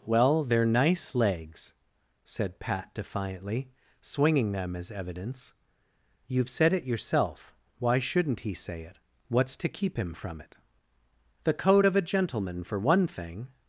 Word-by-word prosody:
"Well, 125 +8 +4
they're 115 -3 +3
nice 135 +10 +3
legs," 90 -10 -1 0.5
said 95 -2 -5
Pat 95 0 -5
defiantly, 100 +5 -5 0.3
swinging 145 -7 +2
them 90 -2 -4
as 90 +4 -6
evidence. 100 +6 -7 0.7
"You've 130 -1 0
said 160 +7 +4
it 185 - 0
yourself. 120 -4 -1 0.2
Why 120 +1 +2
shouldn't 135 - 0
he 105 -4 -5
say 85 -1 -5
it? 85 +4 -19 0.3
What's 130 +2 +2
to 170 - -1
keep 195 -7 -4
him 90 -7 -3
from 80 -1 -9
it?" 75 - -19 0.9
"The - - +3
code 195 +1 +6
of 195 -1 +5
a 200 - +6
gentleman, 120 - -2
for 100 +3 -4
one 165 - +4
thing!" 90 - -10
115 Hz, 150 wpm, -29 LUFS, 95-145 Hz, 0.9 s, code